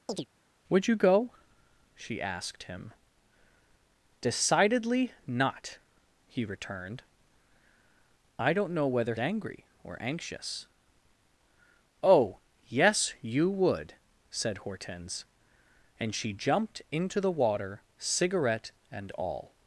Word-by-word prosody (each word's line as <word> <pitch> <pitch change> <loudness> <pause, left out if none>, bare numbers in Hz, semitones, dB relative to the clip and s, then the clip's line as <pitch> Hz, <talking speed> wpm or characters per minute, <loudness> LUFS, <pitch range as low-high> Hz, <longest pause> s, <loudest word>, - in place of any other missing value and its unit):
"Would 190 +4 +4
you 230 - +5
go?" 205 +4 +6 0.6
she - - -8
asked - - -6
him - - -13 1.3
"Decidedly 235 +7 +3
not!" 135 +1 -2 0.5
he 120 - -4
returned. 100 +3 -10 1.3
I 150 - +3
don't 190 -2 -1
know 145 -3 +2
whether 120 -2 0
angry 195 - -4 0.2
or - - -13
anxious. - - -6 1.4
"Oh, - - +7 0.3
yes, 210 +1 +5
you 140 +10 +1
would!" 190 -2 +1 0.3
said - - -3
Hortense; 90 -3 -9 0.7
and 110 -2 -3
she 105 -1 -3
jumped 170 - 0
into 180 +6 -1
the 195 -1 +2
water, 105 - 0 0.2
cigarette 175 - +1 0.2
and 100 -5 -10
all. - - -6
145 Hz, 100 wpm, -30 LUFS, -, 1.4 s, Oh